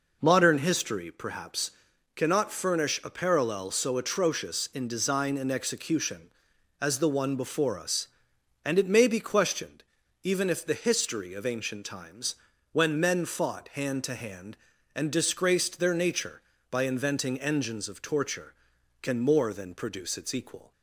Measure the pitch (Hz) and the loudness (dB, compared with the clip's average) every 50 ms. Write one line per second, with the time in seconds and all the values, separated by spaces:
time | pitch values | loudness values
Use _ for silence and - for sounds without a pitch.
0 | _ _ _ _ - 156 180 185 175 170 156 143 135 180 175 - - - 117 92 | _ _ _ _ 6 8 8 10 10 8 8 6 4 2 2 0 0 -4 -4 -6
1 | 85 82 - - - 107 92 - 85 85 - - - - - _ _ _ _ _ | -6 -10 -12 -10 -10 -8 -8 -8 -12 -8 -6 -6 -6 -6 -8 _ _ _ _ _
2 | _ _ _ - 165 156 180 208 208 208 - - - 185 175 165 151 135 - - | _ _ _ -2 0 2 2 2 0 -2 -6 -4 -2 0 0 0 0 0 -2 -4
3 | - 139 - - 170 185 180 151 127 113 107 98 95 95 - - - 143 127 127 | -6 -10 -8 -4 0 2 4 4 2 0 -2 -4 -6 -4 -4 -2 -2 0 -2 -2
4 | 123 - - 196 185 165 143 - - 87 82 - - - - 143 127 117 117 113 | -2 -2 -2 2 2 2 0 0 -6 -6 -6 -6 -6 -6 -6 -6 -6 -4 -2 -2
5 | - - 139 139 139 139 139 135 135 131 135 123 - - 127 110 - - 160 147 | 0 0 0 0 0 0 -2 -2 -2 -2 -2 -2 -2 -6 -8 -8 -2 -2 0 0
6 | - - 101 85 82 - _ _ _ _ _ _ _ _ _ _ 139 147 139 127 | 0 -4 -6 -8 -16 -20 _ _ _ _ _ _ _ _ _ _ -2 -2 0 2
7 | 165 156 139 139 135 135 139 127 127 - - - 147 127 101 85 78 - - - | 2 2 2 2 0 0 0 -2 -4 -4 0 0 0 0 0 -4 -4 -4 -4 -4
8 | - - _ _ _ _ _ _ _ _ _ _ _ 143 160 190 190 180 196 226 | -4 -8 _ _ _ _ _ _ _ _ _ _ _ 2 2 2 2 6 6 6
9 | 247 240 226 214 - - - 208 - - - - - 78 - - _ _ _ _ | 6 6 4 0 -2 2 2 2 2 2 -2 -6 -8 -12 -14 -20 _ _ _ _
10 | _ _ _ _ _ 180 190 180 196 185 160 - - - 147 - - 233 226 - | _ _ _ _ _ -2 0 0 0 0 -2 -2 -2 -4 -4 0 2 2 2 2
11 | - - 123 107 92 90 92 101 101 123 120 113 104 - 110 104 101 - 113 92 | 0 -2 -4 -8 -8 -8 -10 -4 -4 -4 -4 -4 -6 -8 -10 -10 -12 -12 -12 -12
12 | 85 82 85 117 123 - - _ _ _ _ _ _ _ _ 151 165 160 151 151 | -14 -16 -16 -8 -8 -8 -8 _ _ _ _ _ _ _ _ 4 4 4 4 2
13 | 165 180 180 180 165 - - - 170 135 104 90 - - - 143 139 139 135 135 | 2 2 2 2 0 -4 -2 -2 -2 -2 -2 -8 -14 -12 -8 -6 -4 -4 -4 -4
14 | 127 - 123 110 120 107 95 90 92 104 113 _ _ _ _ _ _ _ _ 131 | -4 -6 -8 -8 -8 -10 -10 -12 -14 -16 -18 _ _ _ _ _ _ _ _ -4
15 | 151 156 135 165 151 - - - 180 180 180 175 - - - - 175 180 175 165 | -4 0 0 0 0 0 -2 0 2 2 4 2 2 -2 -2 0 0 0 2 2
16 | 180 175 - - - 87 - - _ _ _ _ _ _ - 127 135 131 131 123 | 0 0 0 -2 -6 -6 -12 -16 _ _ _ _ _ _ -2 0 0 0 0 0
17 | 135 143 143 135 - 131 127 135 135 147 151 147 123 113 113 107 95 104 95 - | 0 0 0 0 0 -2 -4 -2 -2 0 0 0 0 -2 -6 -8 -8 -10 -10 -14
18 | - - 156 143 135 - - 90 78 - _ _ _ _ _ _ _ _ _ _ | -6 -2 0 0 0 -2 -4 -10 -10 -18 _ _ _ _ _ _ _ _ _ _
19 | - 135 123 117 120 139 156 151 127 110 98 98 95 90 90 - - 113 92 98 | -4 -2 0 2 4 6 6 6 4 2 -2 -6 -8 -10 -8 -6 -8 -6 -6 -6
20 | 87 - - 98 90 - - 127 - - - - - - _ _ | -6 -6 -8 -6 -6 -6 -6 -6 -6 -8 -18 -18 -18 -20 _ _